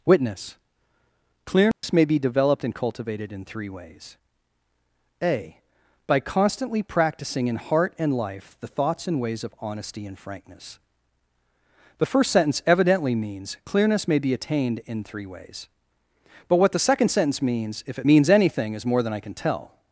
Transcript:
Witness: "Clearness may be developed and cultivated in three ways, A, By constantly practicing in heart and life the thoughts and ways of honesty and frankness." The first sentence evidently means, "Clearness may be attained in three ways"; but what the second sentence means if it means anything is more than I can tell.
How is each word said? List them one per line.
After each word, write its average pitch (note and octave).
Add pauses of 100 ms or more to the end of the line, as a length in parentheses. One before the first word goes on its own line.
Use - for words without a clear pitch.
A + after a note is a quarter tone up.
Witness: C3+ (880)
"Clearness -
may E3
be D3+
developed C3+
and A#2+
cultivated A2
in F#2+
three G#2+
ways, E2+ (1040)
A, A2+ (500)
By C#3
constantly G#3+
practicing D3+
in A#2
heart D#3+
and D3
life G2
the B2
thoughts D3
and D#3+
ways A2+
of A2+
honesty G#2+
and F#2+
frankness." - (1200)
The D#3
first C4+
sentence D3+
evidently F3
means, G2+
"Clearness G#3
may D#3
be C#3
attained B2
in A2
three G2+
ways"; F2+ (800)
but F3
what F#3+
the F3
second C4
sentence D3
means A2+
if C3
it B2
means D3
anything D#3
is G#2+
more B2
than A2+
I G#2
can G2
tell. - (100)